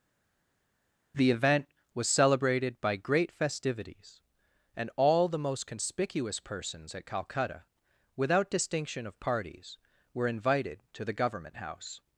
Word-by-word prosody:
The 130 Hz, -2 st, +6 dB
event 140 Hz, +4 st, +4 dB, 0.2 s
was 120 Hz, -1 st, 0 dB
celebrated 130 Hz, -2 st, +4 dB
by 105 Hz, -1 st, +1 dB
great 145 Hz, -, +1 dB
festivities; 130 Hz, -, -4 dB, 0.6 s
and 115 Hz, -1 st, -5 dB
all 160 Hz, +6 st, +6 dB
the 165 Hz, -2 st, -3 dB
most 140 Hz, -3 st, -3 dB
conspicuous 120 Hz, -, -3 dB
persons 80 Hz, -2 st, -8 dB
at -, -, -11 dB
Calcutta, -, -, -4 dB, 0.5 s
without 175 Hz, +9 st, +3 dB
distinction 160 Hz, -, -2 dB
of 105 Hz, -, -13 dB
parties, -, -, -4 dB, 0.3 s
were 120 Hz, 0 st, -1 dB
invited 130 Hz, +4 st, 0 dB
to 110 Hz, -, -8 dB
the 115 Hz, -, -3 dB
Government 105 Hz, -10 st, -3 dB
House. -, -, -10 dB
130 Hz, 125 wpm, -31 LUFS, 115-145 Hz, 0.6 s, The